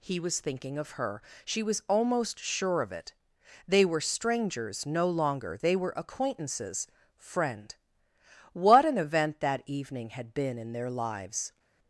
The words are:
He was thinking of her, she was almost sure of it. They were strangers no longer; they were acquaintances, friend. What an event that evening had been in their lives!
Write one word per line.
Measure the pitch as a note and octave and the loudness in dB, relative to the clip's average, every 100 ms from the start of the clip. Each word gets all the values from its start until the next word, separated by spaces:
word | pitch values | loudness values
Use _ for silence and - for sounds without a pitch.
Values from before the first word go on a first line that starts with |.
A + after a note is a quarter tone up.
He | - F3+ | -4 -4
was | E3+ - | -2 -2
thinking | D3+ C3 C3+ C#3+ | -4 -6 -6 -6
of | D3+ | -8
her, | - A2+ G#2 - - | -4 -6 -6 -14 -18
she | - A3 | -6 -4
was | G#3+ G#3 - | -2 -2 0
almost | G3+ A#3+ A#3+ A3+ - | 2 2 0 -2 -6
sure | - - F#3+ E3+ | -6 -2 0 0
of | G#2+ | 0
it. | F2 - _ _ _ - - - | -6 -12 _ _ _ -20 -20 4
They | G3 | 6
were | F#3+ D#3+ | 6 4
strangers | - - A#3 A#3 G#3 B2 A2 G2+ | -2 -2 0 0 0 -2 -6 -6
no | D3 D#3+ F3+ | -2 0 2
longer; | E3 D3+ C#3+ G2+ F#2 | 2 2 0 -6 0
they | E3 | 2
were | F#3 F#3 | 2 0
acquaintances, | - - - C4+ - C#3+ - G2 F#2+ - _ _ | -4 -10 -4 -4 -2 -6 -6 -6 -6 -10 _ _
friend. | _ - F#3 D3+ G#2 G#2 - _ _ _ _ _ - - | _ -6 0 0 -2 -12 -20 _ _ _ _ _ -20 -16
What | - F#3+ B3 | 2 8 10
an | D#4 B3 | 8 0
event | D3+ D#3+ D#3 D3 | 0 2 0 0
that | C#3+ C3+ - | -2 -2 -4
evening | C#3+ C3+ C3 A2 | -8 -6 -8 -8
had | C3 A#2 | -10 -6
been | C#3+ C3+ A#2+ | -4 -4 -4
in | A2+ | -8
their | A#2+ B2 | -6 -6
lives! | B2 A#2 G#2 F#2+ - - _ _ _ | -4 -4 -4 -6 -6 -8 _ _ _